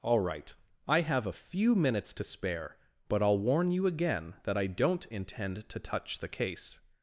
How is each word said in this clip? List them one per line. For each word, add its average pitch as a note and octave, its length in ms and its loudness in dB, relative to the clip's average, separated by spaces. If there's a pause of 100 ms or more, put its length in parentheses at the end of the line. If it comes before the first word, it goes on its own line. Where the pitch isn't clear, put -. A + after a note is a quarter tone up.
"All A#2 180 4
right. E2 340 -4 (340)
I D#3+ 140 4
have C#3 260 0
a F2+ 60 -2
few A3+ 420 0
minutes C3 380 2
to - 100 -6
spare, E2+ 540 -4 (300)
but G#2 140 2
I'll G#2 160 6
warn C#3+ 340 2
you F#3 140 0
again D3+ 580 -2
that G2+ 140 0
I G2+ 100 2
don't C#3+ 400 0
intend G2 640 -6
to - 100 -8
touch - 400 -6
the - 100 -6
case." - 500 -6 (240)